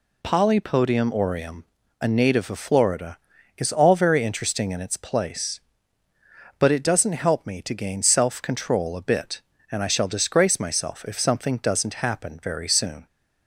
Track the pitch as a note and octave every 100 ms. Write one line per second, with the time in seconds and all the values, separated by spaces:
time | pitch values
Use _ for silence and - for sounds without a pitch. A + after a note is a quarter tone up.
0 | _ _ - E3+ G#3 G#3+ - C3 B2+ A#2+
1 | A#2 G#2+ F#2+ F2 E2 E2+ - _ _ _
2 | A#2 A2+ B2+ B2+ - G2 - C#3+ A2 E2+
3 | E2+ E2+ _ _ _ - B2+ - D#3 F3+
4 | F3 D#3 A2+ G#2 A#2 - G2+ F2+ F#2 -
5 | - B2 F2 D#2+ - - _ _ _ _
6 | _ _ _ - - _ C#3 C#3+ D3+ F3
7 | A3 E3 E3+ D#3 - F#2 - A2+ G2 G2
8 | F#2+ - B2 - - B2+ - A2+ E2+ F2+
9 | - G2+ - - _ _ _ G#2+ G2 -
10 | G2 G2+ - E3 F#3 - F2 - - -
11 | - - - A#2 C#3 B2 A2+ F#2+ A2 -
12 | B2 A2 E2+ D#2+ F#2+ D#2+ E2+ - F#2+ D2+
13 | D#2 _ _ _